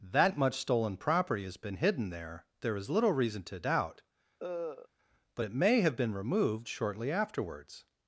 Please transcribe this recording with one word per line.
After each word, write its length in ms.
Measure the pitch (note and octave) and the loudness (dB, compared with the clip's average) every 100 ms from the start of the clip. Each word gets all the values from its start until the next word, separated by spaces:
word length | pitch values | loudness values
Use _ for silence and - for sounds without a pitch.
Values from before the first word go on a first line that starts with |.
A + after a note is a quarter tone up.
"That 320 | F#2 B2+ E3+ | 2 4 4
much 200 | C#3+ C3+ | 6 2
stolen 420 | - - A#2+ A2 F#2 | 2 2 2 2 0
property 460 | - E3+ - G#2+ | 2 2 2 -2
has 140 | F#2+ - | -4 -8
been 200 | G#2 F#2 | -8 0
hidden 320 | F3 E3 G2+ | 0 2 -4
there, 380 | E2+ E2 E2+ _ _ | -4 -8 -12 _ _
there 140 | A#2+ | -2
is 140 | G2+ G2+ | -2 0
little 220 | F3+ A#3 | 2 2
reason 320 | C#3 A#2 G#2 | 4 2 0
to 160 | F#2 F#2 | -8 -6
doubt, 420 | B2+ D#3 E2+ - _ _ _ _ F3 F3 E3 C#3 - _ _ _ _ | 0 0 -2 -6 _ _ _ _ -8 -6 -6 -8 -18 _ _ _ _
but 100 | - | -6
it 140 | G#2+ | -4
may 260 | A#2+ F#3+ B3 | 2 4 4
have 160 | F3 | 2
been 180 | A#2+ A#2 | 2 -2
removed 540 | G2 G#2 G3+ D3 A2 A#2 | 0 -2 0 2 0 -6
shortly 460 | - G#2+ G2+ A#2+ | -4 -4 -2 -4
afterwards. 720 | F3+ G#3+ - F#2 D2 - - _ _ | -2 -2 -2 -6 -8 -14 -20 _ _